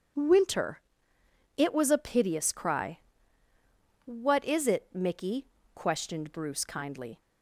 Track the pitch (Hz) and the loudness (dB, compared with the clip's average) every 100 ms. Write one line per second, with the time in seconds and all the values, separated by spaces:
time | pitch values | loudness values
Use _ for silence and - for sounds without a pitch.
0 | _ 285 294 381 381 - 80 - _ _ | _ -2 6 6 6 -2 -4 -8 _ _
1 | _ _ _ _ _ - 320 302 277 294 | _ _ _ _ _ 0 2 4 2 2
2 | - 240 190 160 - - 175 139 98 165 | 2 0 2 0 -4 -2 -2 -2 -4 -10
3 | _ _ _ _ _ _ _ _ _ _ | _ _ _ _ _ _ _ _ _ _
4 | - 233 247 285 - 320 262 185 _ 185 | -16 -2 2 2 2 0 2 0 _ -4
5 | 185 170 185 254 - _ _ - 226 156 | -2 -2 -6 -6 -8 _ _ -4 -2 -2
6 | - 165 151 165 151 139 - 151 143 135 | -4 -8 -8 -8 -8 -6 -8 -8 -10 -10
7 | 123 113 _ _ | -12 -16 _ _